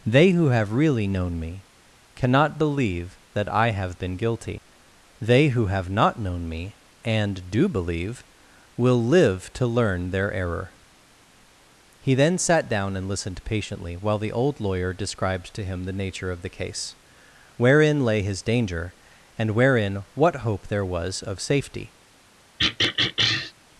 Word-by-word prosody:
They 135 - +7
who 170 -5 +4
have 110 -4 +1
really 135 -5 +3
known 90 -3 -3
me 85 +4 -10 0.5
cannot 135 +4 +3
believe 115 - -1 0.2
that 105 -3 -2
I 115 +4 +3
have 95 -4 -6
been 90 -1 -6
guilty. 115 +4 -4 0.6
They 125 +7 +6
who 120 -4 +1
have 95 -1 -3
not 115 +3 +3
known 90 -5 -6
me, 85 +6 -10 0.3
and 105 -4 -1
do 180 +7 +3
believe, 90 - -5 0.5
will 125 -1 +3
live 115 - +4
to 125 - -1
learn 105 -7 0
their 95 +2 -1
error." 85 -3 -5 1.3
He 135 - +3
then 155 +7 +4
sat 170 -2 +3
down 100 -3 -2
and 95 0 -6
listened 95 -1 -6
patiently 100 -5 -6
while 105 +4 -1
the 105 0 -5
old 135 +4 -1
lawyer 95 -3 -2
described 95 -1 -5
to 110 - -8
him 90 -1 -7
the 95 - -6
nature 95 -1 -6
of 90 -1 -9
the - - -8
case, - - -7 0.6
wherein 145 +3 +6
lay 110 -2 +2
his 95 -2 -4
danger, 95 -7 -2 0.4
and 110 -1 -1
wherein 105 -5 +3
what 140 -5 +2
hope 105 -4 -4
there 100 -2 -1
was 90 +1 -5
of 100 -4 -8
safety. 140 -3 -2
105 Hz, 150 wpm, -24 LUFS, 95-125 Hz, 1.3 s, They